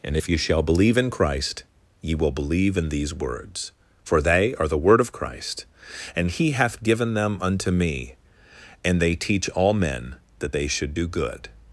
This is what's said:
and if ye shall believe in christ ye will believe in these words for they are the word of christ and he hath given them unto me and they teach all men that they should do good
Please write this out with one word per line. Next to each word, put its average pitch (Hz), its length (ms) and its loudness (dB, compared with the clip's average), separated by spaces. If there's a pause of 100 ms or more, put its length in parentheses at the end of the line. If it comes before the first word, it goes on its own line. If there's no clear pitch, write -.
and 73 140 -2
if 78 140 0
ye 85 80 2
shall 80 260 2
believe 95 340 4
in 127 140 0
christ 73 520 -2 (380)
ye 80 140 -2
will 76 160 2
believe 85 460 0
in 80 120 -2
these 76 240 -4
words 65 600 -10 (300)
for - 180 2
they 92 340 2
are 80 140 0
the 78 80 0
word 101 240 8
of 120 120 0
christ - 520 -10 (500)
and 87 160 0
he 156 220 0
hath 123 300 0
given 113 320 2
them 104 260 0
unto 95 300 0
me 80 440 0 (680)
and 90 160 2
they 85 140 2
teach 98 360 -2
all 95 220 2
men 65 420 -2 (240)
that 73 160 -6
they 73 160 -2
should 73 260 -4
do 82 160 -4
good 82 420 -6 (240)